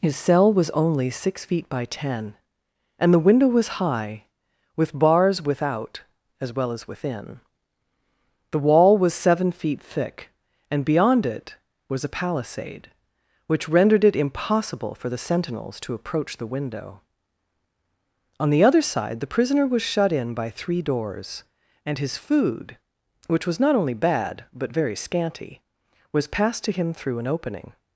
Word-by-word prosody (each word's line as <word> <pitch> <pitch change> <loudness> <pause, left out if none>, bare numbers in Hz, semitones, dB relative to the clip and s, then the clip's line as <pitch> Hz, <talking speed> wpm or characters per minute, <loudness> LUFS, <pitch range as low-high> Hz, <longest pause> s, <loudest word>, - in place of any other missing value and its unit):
His 150 -5 0
cell 180 +6 +6
was 180 -6 +2
only 150 -5 0
six 190 +9 -4
feet 170 -4 -4
by 125 -2 -4
ten, 120 -6 -6 0.6
and 175 0 +5
the 170 +1 +5
window 250 +7 +8
was 240 -3 +1
high, 110 - -3 0.5
with 160 -2 -1
bars 170 +5 +4
without 145 -1 -4 0.4
as 130 -3 -7
well 130 -2 -2
as 115 -1 -9
within. - - -9 1.1
The 150 -2 -2
wall 170 +7 +8
was 180 -4 +2
seven 180 +1 +3
feet 155 -5 -4
thick, - - -8 0.4
and 145 -1 -1
beyond 190 - +4
it 110 - -8 0.3
was 135 0 -4
a 145 - -4
palisade, 165 -11 -6 0.6
which 160 0 -2
rendered 200 +6 +5
it 210 -1 +7
impossible 215 +10 -2
for 125 - -7
the 125 0 -6
sentinels 170 -6 -4
to 125 - -7
approach 150 +6 -6
the 115 -1 -9
window. 130 -5 -8 1.4
On 150 +1 +1
the 150 +5 +5
other 275 +9 +7
side 115 - -3
the 140 - -8
prisoner 275 +4 +2
was 240 -3 0
shut 200 -4 +2
in 125 -6 -2
by 115 -1 -5
three 175 - -4
doors, 120 - -6 0.4
and 150 -2 -4
his 140 -2 -4
food 295 -1 -1 0.5
(which 165 0 0
was 175 +3 -3
not 285 +2 +4
only 165 - 0
bad, 110 - -2
but - - -8
very 160 -2 -1
scanty) 170 -2 -5 0.5
was 150 -2 0
passed 210 +9 -1
to 215 - -1
him 175 -4 -3
through 135 -7 -6
an 115 - -6
opening. 135 - -6
160 Hz, 155 wpm, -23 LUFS, 135-185 Hz, 1.4 s, window